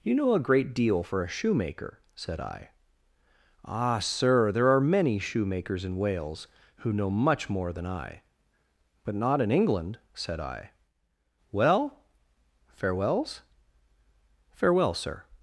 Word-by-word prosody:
"You 230 +3 +1
know 270 -3 +3
a 205 - +4
great 130 -3 +2
deal 115 -8 +2
for 95 +1 -3
a 90 - -7
shoemaker," 80 -3 -2 0.2
said - - -8
I. - - -10 0.9
"Ah, 120 +1 -1
sir; 120 +3 +3
there 120 +4 +4
are 135 0 +7
many 150 - +3
shoemakers 95 -2 -3
in 95 0 -5
Wales 90 -6 -4 0.3
who 115 - -3
know 100 -2 -1
much 130 +8 +2
more 90 -3 -3
than 85 0 -9
I." 90 0 -9 0.8
"But 105 - -6
not 130 +7 +1
in - - +1
England," 115 - +1
said - - -6
I. - - -9 0.8
"Well, 290 0 +3 0.7
farewells." 95 +1 -2 1.1
"Farewell, 175 +1 +3
sir. - - -7
110 Hz, 130 wpm, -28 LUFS, 95-135 Hz, 1.1 s, are